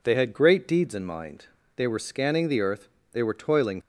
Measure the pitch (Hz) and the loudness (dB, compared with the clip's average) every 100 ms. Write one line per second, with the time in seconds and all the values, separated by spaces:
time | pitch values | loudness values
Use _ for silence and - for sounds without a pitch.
0 | 120 120 123 101 156 185 - 170 165 104 | 0 0 0 4 4 4 2 0 0 -4
1 | 90 82 78 71 - _ _ - 123 110 | -8 -8 -10 -14 -20 _ _ -4 -4 -4
2 | - - 135 160 165 127 98 104 - _ | -6 -4 0 0 0 0 0 -4 -12 _
3 | _ 120 113 107 - 151 117 95 | _ -4 -2 -4 0 2 2 -2